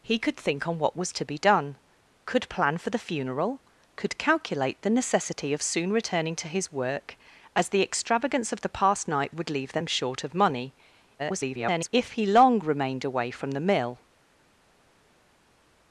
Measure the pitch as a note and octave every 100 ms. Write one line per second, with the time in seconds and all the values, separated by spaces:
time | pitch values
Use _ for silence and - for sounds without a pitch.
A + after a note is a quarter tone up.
0 | - A3+ D4 - - C#3+ E3 E3+ D3 D3+
1 | F3+ - D3 D3 G3 G3 C#3+ C#3 _ _
2 | _ _ - B3+ - - D3 E3 - A3+
3 | - D#3+ C3 C3 F#3+ C4+ _ _ _ -
4 | - - - D#4+ - D3+ C3 - G3+ A#3+
5 | - G3 - - C#3+ D3 - E3+ F3+ A3
6 | - F3 D#3+ E3 D#3+ F#3 F#3 C#3+ B2+ C#3
7 | - - - - - - - G3 - -
8 | - A#3 C4+ C#4 A3+ - - - G3 G3+
9 | - D3 C#3 D#3 D#3+ C#3+ C3 D#3 E3 -
10 | B2+ C3 C#3+ F3 G3+ B2+ C3 _ - _
11 | _ _ D3 F#3+ C3+ B2+ A#2 E3+ E3+ B3
12 | - - G3+ G#3+ B3+ A3+ D#3 C#3+ C3+ C3
13 | C#3 B2+ A#2+ - C#3 C#3 F3+ F3+ A#2+ B2
14 | _ _ _ _ _ _ _ _ _ _
15 | _ _ _ _ _ _ _ _ _